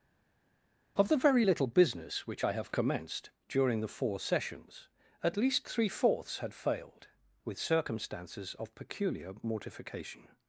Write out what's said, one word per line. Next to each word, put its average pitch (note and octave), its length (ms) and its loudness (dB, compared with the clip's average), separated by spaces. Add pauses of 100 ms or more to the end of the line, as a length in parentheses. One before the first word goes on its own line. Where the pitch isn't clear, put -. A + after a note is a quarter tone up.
(960)
Of G3+ 120 4
the D4+ 100 4
very B3+ 260 6
little F3+ 280 4
business A#2+ 580 2
which G#2+ 180 -2
I G#2+ 100 4
have G#2+ 200 -4
commenced A2+ 580 -2 (180)
during B2+ 320 2
the G#2+ 60 -2
four G#2 320 -2
sessions, - 680 -4 (340)
at E3 140 0
least B3+ 320 0
three A3 200 2
fourths - 500 0
had A2 140 -6
failed, F2+ 540 -4 (380)
with G#2 160 -6
circumstances G#2 960 -4
of - 180 -10
peculiar G2 600 -6 (100)
mortification. - 840 -8 (200)